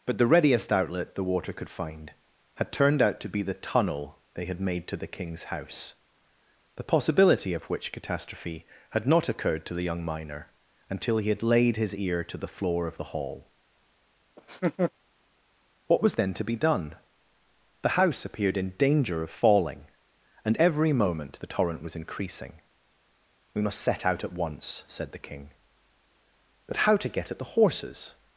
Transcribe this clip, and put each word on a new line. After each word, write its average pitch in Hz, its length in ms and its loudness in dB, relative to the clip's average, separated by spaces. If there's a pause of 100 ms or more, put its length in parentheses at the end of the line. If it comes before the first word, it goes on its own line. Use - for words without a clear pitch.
But 117 120 -2
the 120 100 6
readiest 143 440 6
outlet 90 440 0
the 98 80 -2
water 92 300 -2
could - 160 -10
find 80 440 -8 (420)
had - 160 -2
turned 143 300 4
out 107 200 4
to 98 80 -6
be 104 120 -2
the 95 120 -2
tunnel 78 680 -2 (140)
they 90 120 -6
had 90 160 -6
made 90 260 -2
to 90 100 -4
the 85 100 -8
king's 82 380 -6
house, - 500 -6 (800)
the - 80 -12
possibility 151 720 4
of 82 160 -6
which - 220 -4
catastrophe - 760 -6 (260)
had 110 160 0
not 160 220 4
occurred 82 360 -2
to - 80 -6
the 87 100 -2
young 85 200 -4
miner 78 480 -8 (380)
until 110 280 0
he 107 120 0
had 104 140 0
laid 120 340 4
his 104 180 0
ear 90 280 -2
to - 140 -8
the 82 100 -6
floor 87 420 -2
of 80 100 -8
the - 140 -10
hall. 69 380 -8 (2500)
What 170 140 4
was - 140 4
then 95 200 0
to - 80 -2
be 117 140 -2
done? 104 380 0 (840)
The - 140 0
house 185 300 2
appeared 101 320 0
in 95 140 -2
danger 117 520 2
of 80 80 -8
falling, 82 540 4 (580)
and 110 140 2
every 156 380 4
moment 85 480 0
the - 60 -10
torrent 85 360 -2
was 82 140 -6
increasing. 80 640 -6 (960)
'We 104 80 -2
must 104 180 2
set - 260 0
out 90 180 0
at 92 80 -8
once,' 82 540 -6
said - 260 -6
the 71 60 -14
king. 71 340 -14 (1120)
'But - 120 -6
how 214 180 4
to 135 120 -2
get - 240 -4
at - 60 -8
the - 200 -4
horses!' - 560 0 (220)